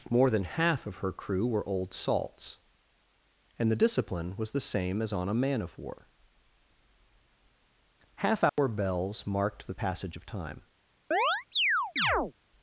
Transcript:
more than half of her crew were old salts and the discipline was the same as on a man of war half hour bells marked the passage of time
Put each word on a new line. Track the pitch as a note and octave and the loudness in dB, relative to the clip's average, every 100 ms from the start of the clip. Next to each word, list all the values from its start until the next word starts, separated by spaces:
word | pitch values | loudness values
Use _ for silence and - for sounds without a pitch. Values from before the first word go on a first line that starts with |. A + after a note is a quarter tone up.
| - | 2
more | A#2+ C3 | 4 6
than | A2 | 4
half | F2+ - E3+ D3 G#2+ | 0 0 2 0 -4
of | - | -4
her | F#2+ | -4
crew | - - F#2+ | -4 -2 0
were | A#2+ G#2+ - | 2 0 0
old | F#2+ F#2 | -2 -2
salts | - - G#2 E2+ - - - _ _ _ _ _ _ _ _ _ - | -4 0 0 -2 -8 -10 -10 _ _ _ _ _ _ _ _ _ -2
and | A2+ | 0
the | A2+ | 4
discipline | A#3 - - F2 E2+ | 2 2 -2 -4 -4
was | F#2 A2 | -4 -4
the | C#3 | -2
same | - G2+ F2+ G2 | 0 0 0 0
as | A2 | 0
on | G2 F#2 | -2 0
a | |
man | A2+ C3 C3 | 0 0 0
of | F#2+ - | -4 -8
war | D2 - - _ _ _ _ _ _ _ _ _ _ _ _ _ _ _ _ _ _ _ - | -12 -12 -18 _ _ _ _ _ _ _ _ _ _ _ _ _ _ _ _ _ _ _ -20
half | - G3 A3 | -2 0 4
hour | D#3+ - C3+ | 2 2 0
bells | G#2 F#2+ F2+ F#2+ G#2+ - | 2 0 0 -2 -4 -2
marked | G2 G2+ - - | 0 0 -2 -10
the | |
passage | F#2 G2 F#2 F#2 F2+ | -4 -2 -2 -6 -8
of | - | -10
time | G2+ D#2+ - _ _ _ _ _ F4 C5+ G#5 C6 - - C6+ A5+ - - A#4+ G#3+ - _ _ | -8 -8 -10 _ _ _ _ _ 0 2 0 0 0 2 2 0 0 2 0 -2 -8 _ _